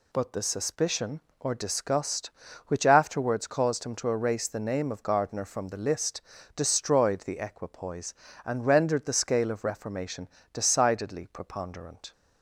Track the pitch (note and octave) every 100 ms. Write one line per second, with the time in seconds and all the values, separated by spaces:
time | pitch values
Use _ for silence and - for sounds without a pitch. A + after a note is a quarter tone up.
0 | _ C3 A#2+ G2+ - G2 - - E3 -
1 | G#2+ D#3 _ _ C3+ A#2+ G2+ - - C#3
2 | D3 - - _ - - _ C#3+ C3+ C#3+
3 | D3+ D3+ B2 A2+ - - B2 A#2 B2 A2+
4 | A#2+ A2+ A#2+ A#2 - A2 G#2+ C3+ D3+ G#2+
5 | - G#2 G2+ G#2 G2 A2+ F#2+ G2 A#2 D#3
6 | - - _ - - - C#3 - - C#3
7 | A2+ G2 - F#2+ G#2 - - - F#2 F2
8 | - - - - - B2 A#2+ D3 D#3+ D3+
9 | - - - B2 A2+ G#2+ G#2+ G#2 A2+ G2
10 | F#2 - F2+ _ _ - - - A#2+ A2+
11 | G2 F2 F2 - F#2 G2+ F2+ F2+ E2+ E2
12 | - _ _ _